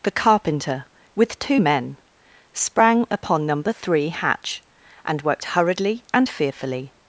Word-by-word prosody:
The 205 - 0
carpenter, 150 - +1 0.3
with 230 +2 +1
two 275 -3 +2
men, 145 - +2 0.6
sprang 230 +1 +4
upon 170 -6 -1
Number 150 +9 -1
Three 160 -7 -1
hatch 170 - -2 0.4
and 150 -2 -3
worked 150 +3 -2
hurriedly 195 +6 +1
and 255 +1 +4
fearfully. 135 - -5
170 Hz, 125 wpm, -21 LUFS, 145-220 Hz, 0.6 s, sprang